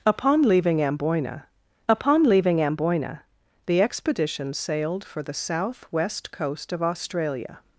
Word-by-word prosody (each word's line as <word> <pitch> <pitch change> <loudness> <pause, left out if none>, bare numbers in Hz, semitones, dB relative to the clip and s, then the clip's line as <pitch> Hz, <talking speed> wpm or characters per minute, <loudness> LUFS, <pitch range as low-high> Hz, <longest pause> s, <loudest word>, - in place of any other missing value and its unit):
Upon 270 +8 +4
leaving 180 - +4
Amboyna 145 0 -2 0.4
upon 285 +8 +4
leaving 190 - +5
Amboyna, 155 0 -1 0.4
the 175 +1 +3
expedition 155 - -1
sailed 155 +5 -3
for 155 - -8
the 145 0 -9
south 185 - -4
west 165 +6 -3
coast 145 0 -6
of 175 -1 -4
Australia. 170 - -3
170 Hz, 125 wpm, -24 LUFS, 150-195 Hz, 0.4 s, leaving